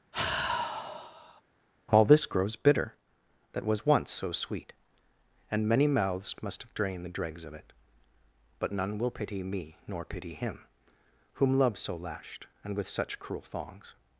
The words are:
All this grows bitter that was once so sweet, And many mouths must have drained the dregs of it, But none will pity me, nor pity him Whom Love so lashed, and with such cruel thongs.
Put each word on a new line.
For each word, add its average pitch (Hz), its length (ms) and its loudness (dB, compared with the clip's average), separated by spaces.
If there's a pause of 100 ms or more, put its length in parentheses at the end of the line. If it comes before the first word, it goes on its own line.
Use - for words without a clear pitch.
(1900)
All 110 140 8
this 147 200 8
grows 98 300 0
bitter - 400 2 (580)
that 107 120 -6
was 107 200 0
once 139 260 2
so 90 200 -4
sweet, - 420 -6 (760)
And 107 180 0
many 131 200 4
mouths 98 540 0
must 101 200 -6
have - 120 -16
drained 92 340 -2
the 90 40 -6
dregs 82 360 -6
of 73 80 -10
it, - 180 -16 (880)
But 98 140 -2
none 101 260 -2
will 117 140 -2
pity 98 320 -6
me, 92 340 -6 (100)
nor 90 160 -6
pity 85 300 -8
him 87 320 -6 (680)
Whom 135 240 4
Love 127 200 4
so - 180 0
lashed, - 520 -10 (160)
and 104 120 -4
with 98 120 0
such - 320 -2
cruel 82 220 -6
thongs. 85 540 -10 (240)